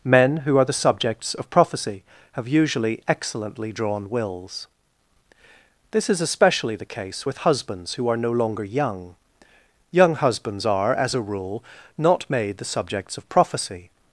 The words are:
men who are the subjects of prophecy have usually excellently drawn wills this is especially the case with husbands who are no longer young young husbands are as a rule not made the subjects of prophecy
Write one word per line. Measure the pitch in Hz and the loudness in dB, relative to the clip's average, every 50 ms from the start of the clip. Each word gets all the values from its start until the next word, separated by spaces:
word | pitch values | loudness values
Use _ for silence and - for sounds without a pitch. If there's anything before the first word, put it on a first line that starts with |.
| _ | _
men | 127 127 127 127 131 151 | 6 6 6 6 6 2
who | 160 135 151 139 | 0 0 2 4
are | 135 131 | 4 4
the | - - | 2 0
subjects | - - 139 117 - - 117 110 _ - - - | 2 2 2 2 2 -2 -4 -2 _ -8 -10 -8
of | - - _ | -8 -10 _
prophecy | - 175 165 - - - - - 101 92 _ _ _ - _ _ | 4 4 4 4 2 -8 -8 -8 -10 -10 _ _ _ -20 _ _
have | _ 135 117 | _ -10 -6
usually | 120 147 156 156 147 - 135 113 113 113 - _ | 0 2 2 2 2 0 -2 0 -2 -2 -4 _
excellently | - 156 - - - - 117 107 104 - 110 110 110 | -2 -2 -2 -2 -8 -8 -8 -8 -8 -8 -8 -10 -8
drawn | 107 - 113 104 104 104 101 98 | -6 -4 -4 -2 -2 -4 -6 -4
wills | 117 120 110 98 90 90 92 95 - - - _ _ _ _ _ _ _ _ _ _ _ _ _ _ _ _ _ - _ _ _ _ _ _ _ | -4 -4 -4 -4 -6 -10 -12 -14 -14 -16 -16 _ _ _ _ _ _ _ _ _ _ _ _ _ _ _ _ _ -20 _ _ _ _ _ _ _
this | - 220 - - | -2 -2 0 0
is | 202 165 | 0 0
especially | 165 - - - 202 185 175 - - 117 110 | 0 -4 2 4 4 4 4 2 -4 -4 -6
the | 98 107 | -6 -10
case | _ - 113 98 92 - - - | _ -10 -10 -10 -8 -10 -8 -8
with | 139 131 - | -8 -8 0
husbands | - 175 147 120 - - 104 90 87 - - | 2 2 2 2 -2 -8 -10 -10 -10 -10 -6
who | - 123 | -4 -2
are | 117 117 | -2 0
no | 117 117 117 | 0 -2 0
longer | 120 120 117 110 107 107 107 | 0 0 0 0 -2 -6 -8
young | 98 110 139 147 123 101 92 90 90 90 _ _ _ _ _ - _ _ _ _ _ _ _ _ _ | -4 -4 -2 -2 -2 -4 -8 -12 -16 -20 _ _ _ _ _ -20 _ _ _ _ _ _ _ _ _
young | - 175 185 170 156 | 4 6 6 6 6
husbands | - 151 127 107 - _ 113 101 98 104 | 2 2 2 2 0 _ -8 -8 -2 0
are | 113 101 95 98 113 131 | 0 2 2 2 2 2
as | - 135 120 - | 2 0 0 -2
a | 127 | -4
rule | 107 101 104 98 92 92 101 117 _ - - - - - _ | -4 -4 -6 -6 -6 -6 -8 -10 _ -16 -20 -20 -20 -16 _
not | - 151 165 180 - - _ | 0 4 4 4 2 0 _
made | 147 123 107 101 101 - | -2 -2 -2 -2 -4 -6
the | 120 | -8
subjects | - - 123 101 - 107 98 92 - - | -6 -4 -6 -4 -4 -6 -8 -6 -8 -14
of | - - _ | -14 -14 _
prophecy | - - 165 - - - - - 101 87 90 _ _ _ _ _ | 4 4 4 4 0 -8 -8 -10 -12 -14 -16 _ _ _ _ _